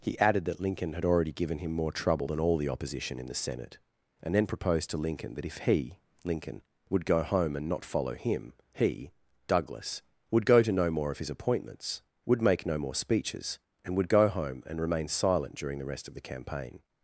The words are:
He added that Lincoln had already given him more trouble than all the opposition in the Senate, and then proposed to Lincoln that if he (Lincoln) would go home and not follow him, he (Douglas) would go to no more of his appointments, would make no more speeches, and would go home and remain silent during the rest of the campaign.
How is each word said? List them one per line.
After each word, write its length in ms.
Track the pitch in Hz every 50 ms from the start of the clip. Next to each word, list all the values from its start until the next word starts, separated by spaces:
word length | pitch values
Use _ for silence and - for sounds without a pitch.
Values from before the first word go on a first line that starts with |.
He 160 | - - -
added 280 | - 104 107 104 98 85
that 140 | 87 85 85
Lincoln 340 | 92 98 95 - 92 80 76
had 120 | 87 82
already 260 | 87 87 87 82 80
given 280 | 76 - 87 76 76 76
him 120 | 90 80
more 200 | 80 82 80 78
trouble 360 | 78 - - 87 82 71 71
than 140 | 71 78 76
all 160 | 80 85 85
the 140 | 78 71 71
opposition 500 | 65 - - 69 67 67 - - 64 64
in 60 | 64
the 80 | 64 62
Senate, 440 | - - - 62 62 58 - - - _ _ _ _ _ _ _ _ -
and 100 | 85 90
then 140 | 104 107
proposed 420 | 98 - - - 95 85 80 - -
to 80 | -
Lincoln 360 | 78 76 80 78 71 - 55 60
that 100 | 71 73
if 140 | 78 -
he 420 | - - 127 104 78 64 69 90 _ _ _ _ _ -
(Lincoln) 380 | 87 85 78 - - 55 50 _ _ _ _ _ _
would 140 | 98 95 80
go 180 | - 87 82
home 360 | 78 - 101 92 85 78 71
and 100 | 71 76
not 160 | 80 - - -
follow 300 | - - 80 67 64 60
him, 400 | - - 120 101 65 53 58 - _ _ _ _
he 380 | - 123 92 67 50 65 - _ _ _ _ _ _ _
(Douglas) 560 | - 92 87 71 - 62 55 - - - - _ _ _ _ _ _
would 140 | 113 117 101
go 160 | - 120 120
to 100 | 110 110
no 180 | 98 92 87 85
more 220 | 80 78 73 73
of 60 | 69
his 120 | - 76 69
appointments, 720 | 73 - - 123 123 95 - - - _ - - - - _ _ _ _ _
would 160 | - 123 117
make 240 | 113 104 92 - -
no 120 | 90 78
more 180 | 76 71 67 67
speeches, 640 | - - - 113 107 - - - 50 - - - - _ _ _ _ _
and 140 | 92 92
would 100 | 95 95
go 220 | 82 110 104 107 104
home 340 | 85 98 78 69 65 64 -
and 140 | - 80 80
remain 300 | 82 82 85 80 78 -
silent 460 | - - - 95 92 82 69 - -
during 240 | - 76 71 69 69
the 120 | 67 69
rest 160 | 69 67 -
of 60 | 69 65
the 80 | 67
campaign. 580 | - - 67 65 65 - 73 69 65 62 - - _ _ _ _